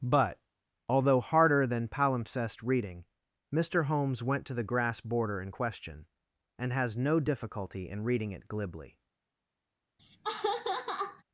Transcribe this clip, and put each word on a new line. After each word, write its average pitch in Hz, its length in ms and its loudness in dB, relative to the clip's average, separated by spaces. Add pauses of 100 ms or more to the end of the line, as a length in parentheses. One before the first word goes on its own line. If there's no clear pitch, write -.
But, 123 400 2 (480)
although 131 300 6
harder 147 480 6
than 117 200 0
palimpsest 127 760 -2
reading, 101 420 -2 (460)
Mister 165 320 2
Holmes 139 400 0
went 135 240 -2
to 135 80 -8
the 117 80 -2
grass 120 360 0
border 107 400 -2
in 95 120 -6
question, 87 580 -8 (500)
and 123 140 -4
has 123 260 -2
no 143 220 2
difficulty 104 680 -4
in 104 160 -6
reading 110 260 0
it 82 160 -12
glibly. 87 540 -8 (2250)